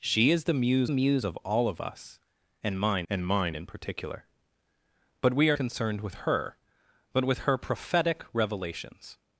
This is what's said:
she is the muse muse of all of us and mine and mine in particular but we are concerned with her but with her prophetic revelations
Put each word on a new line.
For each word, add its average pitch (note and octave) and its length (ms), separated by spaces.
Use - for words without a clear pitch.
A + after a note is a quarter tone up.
she A#2 300
is E3 120
the E3+ 100
muse B2+ 380
muse C3+ 360
of F2+ 140
all A2+ 300
of F2+ 120
us - 400
and G2 160
mine F#2+ 300
and F#2 160
mine F2+ 320
in D#2+ 100
particular - 600
but B2 100
we D3 160
are D3 80
concerned A2+ 480
with G2+ 140
her G2+ 320
but B2+ 120
with B2+ 160
her C3+ 160
prophetic D#3+ 760
revelations G2+ 880